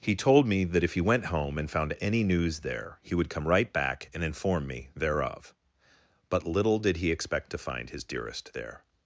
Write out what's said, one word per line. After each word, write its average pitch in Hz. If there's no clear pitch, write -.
He 104
told 135
me 95
that 85
if 87
he 90
went 107
home 73
and 76
found 76
any 107
news 85
there 62
he -
would 85
come 76
right 92
back 65
and 85
inform 80
me 64
thereof. 76
But 87
little 104
did 98
he 85
expect -
to -
find 62
his -
dearest 57
there. 58